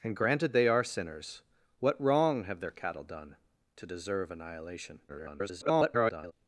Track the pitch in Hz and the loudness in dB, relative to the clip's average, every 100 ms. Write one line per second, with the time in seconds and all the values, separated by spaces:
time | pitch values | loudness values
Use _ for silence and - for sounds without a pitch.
0 | 113 104 110 147 165 120 120 117 120 - | -4 0 2 2 4 4 6 4 2 -4
1 | 85 78 - - _ _ _ _ 131 - | -6 -10 -14 -16 _ _ _ _ 0 2
2 | 135 147 160 135 95 90 87 - 90 78 | 4 4 4 2 -4 -6 -6 -6 -6 -6
3 | 76 82 73 - _ _ _ - 82 87 | -10 -12 -12 -18 _ _ _ -16 -10 -10
4 | 92 98 87 82 82 82 82 87 - 78 | -4 -4 -4 -8 -10 -10 -10 -10 -12 -16
5 | _ 73 76 73 98 87 147 160 139 120 | _ -12 -12 -8 -8 -2 4 4 4 4
6 | 113 82 80 - | 2 0 -12 -16